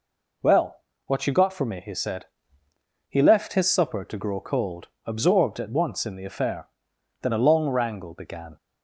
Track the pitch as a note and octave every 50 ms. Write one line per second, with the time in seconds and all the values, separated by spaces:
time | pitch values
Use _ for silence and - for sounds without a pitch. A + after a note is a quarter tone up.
0 | _ _ _ _ _ _ _ _ - C#3 F#3+ F#3 - - - _ _ _ _ _
1 | _ - C#3 B2+ - D3+ C3 E3 F#3 F#3+ F#3+ - D#3 A#2 G2 F#2 - G#2+ F2+ -
2 | - G#2+ F#2+ F#2 - _ _ _ _ _ _ _ _ _ _ _ _ _ _ _
3 | _ _ - C3+ C#3 F3 A3 G3+ - - - F#3+ F3 - - - D#3+ - - G2+
4 | F2+ - - G2+ G#2 G#2 G2 G2 - - - C3 A2 F#2 E2+ E2+ E2+ _ _ _
5 | _ - A2 A2 A#2+ E3+ G#3 G3 D3+ A2 - - A2+ G#2 A#2 D3 E3+ C#3+ G2+ -
6 | - A2 F#2+ F#2+ F#2+ F#2+ - - C3 A#2+ F#2+ E2 - _ _ _ _ _ _ _
7 | _ _ _ _ - B2+ A#2 G#2+ A#2+ D3 D#3+ D#3+ D#3 C#3+ B2+ B2+ A#2+ A#2 A2 G2
8 | F2 E2+ F2 - F2 - F2+ E2 E2 E2 D#2+ _ _ _ _ _